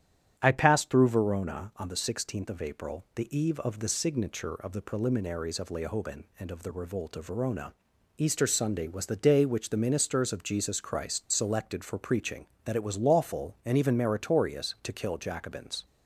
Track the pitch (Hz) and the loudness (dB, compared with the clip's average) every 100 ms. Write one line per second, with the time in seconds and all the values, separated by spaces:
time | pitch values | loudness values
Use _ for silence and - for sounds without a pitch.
0 | _ _ _ _ 131 131 156 151 - 131 | _ _ _ _ 4 8 6 6 6 6
1 | 127 113 104 98 87 76 98 - 92 90 | 8 6 4 2 0 -6 -10 -8 -6 -4
2 | - - - 107 92 87 78 71 76 78 | -4 -4 -4 -6 -6 -6 -6 -6 -8 -8
3 | - - 120 143 160 156 123 104 110 - | -8 -6 -4 0 0 0 -4 -2 -2 0
4 | 170 139 98 - 85 80 95 101 - 104 | 0 0 -2 -4 -8 -6 -6 -8 -6 -2
5 | 120 123 90 85 82 82 92 82 80 110 | 2 2 0 -4 -4 -6 -6 -6 -4 -4
6 | 82 71 - - 90 87 - 87 87 98 | -6 -10 -16 -12 -10 -8 -8 -8 -6 -6
7 | 80 85 76 98 131 95 71 _ _ _ | -6 -10 -8 -2 -2 -2 -8 _ _ _
8 | _ - 151 - 135 - 110 92 82 95 | _ -4 -2 2 2 2 0 -2 -4 -8
9 | - 104 147 143 143 117 - 110 117 143 | -6 4 6 6 4 0 0 0 2 2
10 | - 131 127 104 - 104 101 98 - - | 0 0 0 -4 -2 -2 -2 -4 -4 -6
11 | - - _ - 107 110 - 90 - 101 | -4 -8 _ -2 0 -2 -2 -8 -6 -10
12 | - 120 - - - _ - 113 104 98 | 0 0 0 -8 -14 _ -4 -2 -2 0
13 | 123 165 - 76 71 - 117 131 135 120 | 4 4 4 -6 -6 -8 0 2 4 2
14 | 117 107 - 160 90 71 - - - - | 2 0 2 2 2 -2 -8 -8 -10 -6
15 | 104 82 98 82 - 71 - - - _ | -6 -4 -6 -6 -8 -12 -10 -12 -12 _